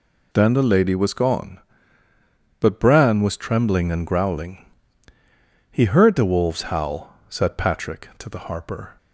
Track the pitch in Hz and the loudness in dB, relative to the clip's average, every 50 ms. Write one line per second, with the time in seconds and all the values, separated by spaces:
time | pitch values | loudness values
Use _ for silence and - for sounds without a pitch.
0 | _ _ _ _ _ _ _ 110 104 110 123 135 135 120 101 95 92 92 92 92 | _ _ _ _ _ _ _ 2 2 4 4 2 2 2 2 2 2 2 0 0
1 | 101 98 - - 123 131 120 - - - 90 - _ _ _ _ _ _ _ _ | 0 -2 -2 -2 -2 -2 -2 -4 -6 -12 -18 -20 _ _ _ _ _ _ _ _
2 | _ _ _ _ _ _ _ _ _ _ _ _ - 107 98 _ - 120 139 160 | _ _ _ _ _ _ _ _ _ _ _ _ -2 -2 0 _ 4 6 6 6
3 | 147 120 107 104 101 101 - - - - 117 113 120 107 95 92 87 85 82 85 | 4 4 2 2 0 -2 -4 -6 -6 -2 -2 0 0 0 0 0 0 -2 -2 -4
4 | 85 - 92 87 98 98 87 76 85 90 92 - - _ _ _ _ _ _ _ | -4 -2 -2 -2 0 -2 -4 -6 -8 -12 -14 -18 -20 _ _ _ _ _ _ _
5 | _ - _ _ _ _ _ _ _ _ _ _ _ _ _ - 123 98 110 165 | _ -20 _ _ _ _ _ _ _ _ _ _ _ _ _ 0 0 2 4 4
6 | 208 226 190 - 113 92 92 87 87 85 80 - - - 87 80 78 71 73 73 | 4 4 4 2 0 0 0 0 0 -2 -4 -6 -8 -6 -4 -4 -4 -4 -8 -10
7 | - - _ _ _ _ - - 98 85 - - 90 92 80 - - - 80 - | -12 -18 _ _ _ _ -4 -2 -2 -2 -2 -2 -4 -4 -4 -4 -8 -12 -12 -14
8 | - - _ _ - 107 - 92 - - 85 85 - - 104 - 98 - - _ | -16 -20 _ _ -16 -14 -14 -14 -12 -10 -10 -10 -10 -10 -12 -12 -12 -18 -20 _
9 | _ _ | _ _